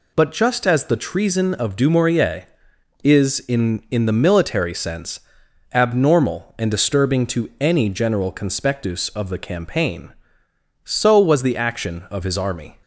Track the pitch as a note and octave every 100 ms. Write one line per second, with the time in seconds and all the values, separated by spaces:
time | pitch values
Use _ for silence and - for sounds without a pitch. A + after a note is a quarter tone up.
0 | _ - D#3 - A#3 A#3+ F#3+ D#3 - A#2
1 | - F#3 G#3 F#3 F#3 F#3 A2+ F#2+ C#3 E3
2 | E3 E3 F#2 E2 - _ _ _ _ _
3 | C#3+ D3 C3+ - - A#2+ A2+ A2 _ A#2+
4 | A2+ A2 D#3 G3+ - G#2 F2 F2 E2+ E2
5 | E2+ - _ _ _ _ _ B2+ B2 A#2+
6 | C#3 E3+ A2+ E2 - - A2 G#2 - C#3+
7 | C#3 C3 A#2+ B2 A2 _ D3 F3 G#2+ F#2
8 | A2+ G#2+ F#2 - G2 - C3+ C3+ F#2+ F2
9 | - G#2 G2 F2+ - F2 F2 D#3+ D3+ D2
10 | C#2 - _ _ _ _ _ _ - -
11 | G#3+ G#3+ F#3 C#3+ B2+ A2+ A#2 - F#2 E2+
12 | F2+ G2 F2+ F2 G2 E2 D2 -